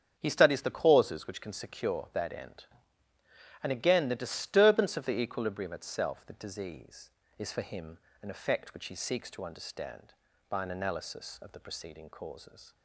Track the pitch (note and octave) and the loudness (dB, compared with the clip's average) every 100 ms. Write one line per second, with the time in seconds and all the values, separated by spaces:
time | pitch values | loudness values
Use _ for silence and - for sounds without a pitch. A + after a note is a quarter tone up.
0 | _ _ D#3 - D3+ C3+ B2 - E3 C#3 | _ _ -6 6 6 8 -2 2 8 8
1 | G#2+ D#2 - F2+ G#2+ - - - A2 E2+ | 6 -4 -8 -10 -10 -10 -12 -4 -2 -2
2 | - F#2 E2+ - C2 - - - _ _ | -4 -4 -4 -8 -12 -18 -20 -20 _ _
3 | _ _ _ - - - C#3+ B2 E3 F3+ | _ _ _ -20 -20 -8 -4 2 4 4
4 | C#3 A#2+ A#2+ - - G3 G#3+ G#3 G3+ D#3 | 4 -2 -4 -8 2 8 10 8 2 -2
5 | C3 A2+ A#2 - A2 G2 F2+ E2 - - | -2 -2 -2 -2 -4 -2 -6 -8 -8 -2
6 | E2+ C#2 - - G#2+ G2 F#2 E2 A1 - | -2 -4 -14 -12 -10 -8 -8 -10 -16 -20
7 | - _ _ - G#2 - - G2 D#2+ E2 | -20 _ _ -10 -6 -6 -6 -10 -10 -16
8 | _ _ G3+ - - B2 - - - F#2+ | _ _ -14 -8 -2 -2 -2 -14 -12 -10
9 | - B2 - - F2+ E2 - - D2 A1+ | -6 -6 -6 -10 -10 -10 -14 -10 -10 -10
10 | - _ _ _ _ G2 F#2 F#2 G2 E2 | -20 _ _ _ _ -4 -4 -4 -4 -4
11 | - - - - - F2 - - E2+ D#2 | -8 -12 -14 -16 -16 -18 -14 -14 -12 -14
12 | D#2 - E2 C2+ - - - _ | -18 -12 -12 -12 -18 -20 -20 _